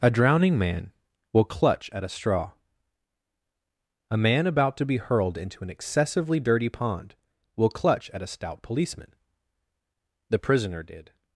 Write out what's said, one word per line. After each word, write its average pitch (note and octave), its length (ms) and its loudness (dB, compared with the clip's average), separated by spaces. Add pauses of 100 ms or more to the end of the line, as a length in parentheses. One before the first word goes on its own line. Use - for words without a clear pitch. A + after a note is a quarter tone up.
A B2 60 6
drowning C#3+ 480 4
man F2 360 -2 (380)
will A2 140 6
clutch - 480 0
at G2 100 -6
a F#2 60 -8
straw. F#2 440 -2 (1600)
A A2 80 0
man A#2 300 2
about C#3+ 300 0
to D3 80 0
be C3+ 120 0
hurled F#2+ 400 0
into F#2 260 -10
an F#2 60 -8
excessively D#3+ 680 -2
dirty A#2 300 2
pond G2+ 440 -6 (420)
will A2 140 4
clutch - 400 0
at F#2+ 140 -10
a F#2 40 -10
stout - 360 -10
policeman. - 500 -6 (1160)
The G#2+ 80 2
prisoner G2+ 420 0
did. E2 300 -18 (240)